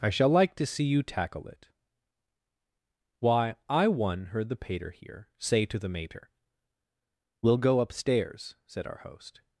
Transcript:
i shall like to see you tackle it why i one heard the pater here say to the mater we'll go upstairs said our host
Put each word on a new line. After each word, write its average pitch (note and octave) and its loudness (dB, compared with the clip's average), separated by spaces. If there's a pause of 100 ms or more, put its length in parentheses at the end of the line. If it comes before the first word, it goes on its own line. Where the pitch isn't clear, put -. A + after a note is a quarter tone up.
i G#2+ 0
shall C3+ 4
like F3+ 4
to D#3 -2
see - -6
you C#3+ 2
tackle - -6
it - -20 (1500)
why A#2 2 (140)
i E3 2
one F#2+ 0
heard A2 -4
the B2+ -2
pater - -6
here - -18
say A2 2
to - -6
the G2 -4
mater E2+ -10 (1120)
we'll A#2 6
go C3 4
upstairs - -2 (100)
said - -8
our - -10
host - -20 (180)